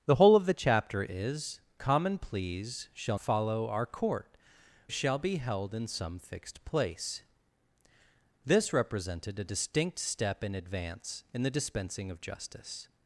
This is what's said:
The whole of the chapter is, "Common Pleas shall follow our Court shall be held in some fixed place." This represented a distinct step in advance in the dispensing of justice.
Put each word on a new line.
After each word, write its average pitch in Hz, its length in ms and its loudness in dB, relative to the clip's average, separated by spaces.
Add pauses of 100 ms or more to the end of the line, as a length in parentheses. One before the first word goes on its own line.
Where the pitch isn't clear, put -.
The 143 100 8
whole 202 220 12
of 190 100 6
the 185 80 2
chapter 107 500 2
is, 123 560 -6 (180)
"Common 170 400 2
Pleas 95 760 -6
shall 104 240 -2
follow 110 520 0
our 110 180 0
Court - 500 -4 (560)
shall 139 260 0
be 185 180 -2
held 104 380 -4
in 113 140 -4
some 85 300 -6
fixed - 480 -14
place." - 560 -4 (1200)
This 196 300 4
represented 98 640 -2
a 104 60 -4
distinct 151 560 -2
step - 440 -4
in 98 120 -4
advance 90 680 -6 (100)
in 123 100 -2
the 135 80 0
dispensing 98 580 -4
of 85 120 -10
justice. - 680 -12 (180)